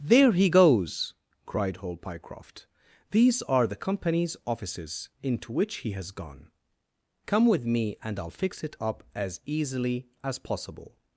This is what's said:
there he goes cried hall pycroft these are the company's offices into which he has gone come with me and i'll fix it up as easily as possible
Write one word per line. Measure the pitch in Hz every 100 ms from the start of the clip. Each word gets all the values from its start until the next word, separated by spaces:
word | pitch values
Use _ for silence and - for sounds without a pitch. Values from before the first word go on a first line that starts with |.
there | 143 247 269
he | 180 190
goes | 175 175 113 85 - - _ _ _
cried | - 113 98 90
hall | 92
pycroft | 87 - 85 - - - - _ _ _ _ _
these | 214 247 240
are | - 131 113
the | 101
company's | - 196 170 165 170 - -
offices | 117 95 - 80 - - _
into | 135 120 -
which | 127 214 -
he | 113
has | 98 87
gone | - 80 69 71 _ _ _ _ _ _ _ -
come | 208 233
with | 170 117
me | 117 107 -
and | 110 98
i'll | 82
fix | - 185 -
it | 151 -
up | 110 - - 113
as | 98 90
easily | - 151 143 131 123 123 123 _
as | 135 127
possible | - - - 82 - _ _